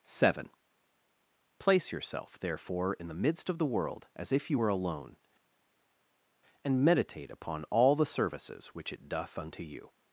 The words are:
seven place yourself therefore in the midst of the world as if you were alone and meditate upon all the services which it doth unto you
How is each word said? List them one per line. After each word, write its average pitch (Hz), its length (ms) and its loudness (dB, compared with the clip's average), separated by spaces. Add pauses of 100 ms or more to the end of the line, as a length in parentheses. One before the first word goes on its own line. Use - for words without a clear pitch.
seven 80 460 2 (1080)
place 190 320 2
yourself - 480 -8
therefore 90 600 -2
in 85 80 -8
the 82 60 -8
midst 123 360 0
of 170 100 -4
the 160 80 2
world 90 480 -2
as - 160 -4
if 139 180 0
you 147 80 2
were 117 140 2
alone 85 480 -2 (1500)
and 135 180 4
meditate 131 480 2
upon 78 340 -6
all 123 300 6
the 147 120 4
services - 600 -4
which - 220 -10
it 73 180 -14
doth 82 300 -6
unto 78 240 -8
you 73 280 -12 (220)